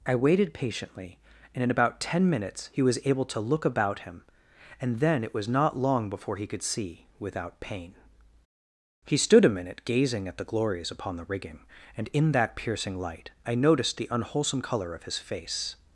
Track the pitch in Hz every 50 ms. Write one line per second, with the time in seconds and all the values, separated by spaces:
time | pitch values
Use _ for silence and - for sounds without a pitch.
0 | - - 127 120 127 143 175 190 208 160 - - 139 117 98 - 98 - - -
1 | 92 87 - _ _ - - - - - - 127 123 120 123 127 120 117 - -
2 | - - 160 175 190 180 165 113 98 95 - - - - - 139 131 127 117 -
3 | - 139 139 131 131 - - 113 107 113 151 156 - 151 123 117 104 101 101 -
4 | - 92 87 87 - _ _ _ _ _ _ - - - - - 131 123 117 113
5 | 147 160 165 127 110 - - 113 101 113 123 135 151 156 - 131 123 135 135 123
6 | 110 101 98 95 - - 101 92 107 - - 92 - - - 123 104 87 82 -
7 | - _ _ _ 107 95 - 98 87 87 - _ - - 110 92 85 90 - -
8 | - - _ - - _ _ _ _ _ _ _ _ _ _ _ _ _ _ _
9 | _ - 151 135 - - 208 240 202 139 101 90 90 90 - - _ - 117 127
10 | 143 131 120 104 95 90 85 - 95 - 113 110 113 107 95 85 82 - 90 -
11 | - 104 90 85 82 - 98 98 - 87 78 - - - - - - - - -
12 | 110 - - 147 156 160 143 127 113 107 - - - 120 107 - - 101 95 90
13 | 92 85 80 - - - _ _ _ - 120 120 131 151 165 135 113 - - -
14 | 113 - 117 120 107 - - 147 147 - - 131 - - 131 110 92 87 85 85
15 | - 92 - - - - 107 87 82 - - - - - - - _ _ _